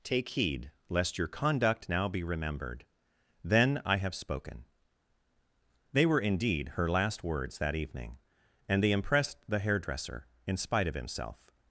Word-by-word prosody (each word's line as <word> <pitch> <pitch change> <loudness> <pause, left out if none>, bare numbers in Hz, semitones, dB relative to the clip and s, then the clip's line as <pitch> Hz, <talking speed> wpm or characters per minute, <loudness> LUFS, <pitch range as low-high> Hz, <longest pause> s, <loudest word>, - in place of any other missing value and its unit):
Take 125 -1 0
heed, 75 - -1 0.2
lest 90 -1 +1
your 85 -3 0
conduct 120 - +1
now 90 +3 +1
be 90 -2 -4
remembered 75 -7 -5 0.6
then! 120 +6 +5
I 100 0 +4
have 95 -2 -3
spoken." - - -8 1.3
They 145 +5 +7
were 155 -2 +5
indeed 100 - 0
her 85 -1 -1
last 100 +5 +1
words 75 -6 -4
that 75 +1 -1
evening, 60 -6 -7 0.5
and 100 +1 +3
they 105 - +6
impressed 140 +9 +2
the 105 -1 0
hairdresser, 100 - -2 0.2
in 95 - -1
spite 95 +1 +1
of 80 - -3
himself. 65 -5 -8
95 Hz, 150 wpm, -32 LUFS, 80-110 Hz, 1.3 s, They